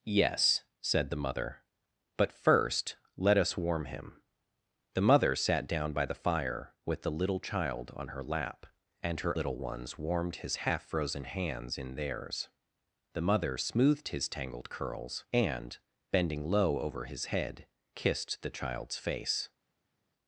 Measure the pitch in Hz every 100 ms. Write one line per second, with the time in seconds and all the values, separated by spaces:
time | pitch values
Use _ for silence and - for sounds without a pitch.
0 | - 101 73 - - - _ _ - 85
1 | 71 73 67 60 58 - _ _ _ _
2 | _ - 101 - - 135 57 - - -
3 | _ - 95 101 87 - 85 80 65 58
4 | - - _ _ _ _ _ _ _ -
5 | 104 135 71 65 - 80 69 82 76 76
6 | 71 71 90 82 67 57 - _ - 78
7 | 82 78 92 95 - 101 76 62 62 -
8 | 69 67 65 80 69 - - _ _ _
9 | 87 82 87 80 71 64 64 58 62 -
10 | 78 87 87 - - - - 80 - 80
11 | 73 71 69 98 87 60 60 - 65 65
12 | 71 57 - - - _ _ _ _ _
13 | _ 82 87 104 78 65 - 120 139 147
14 | - 71 - - 65 60 - - 64 55
15 | 58 - - 120 95 62 58 - _ _
16 | _ 95 87 76 76 101 90 71 73 62
17 | 64 71 - 98 62 - - _ _ -
18 | 98 - - - - - 69 58 57 -
19 | - 65 - - - _ _ _ _ _
20 | _ _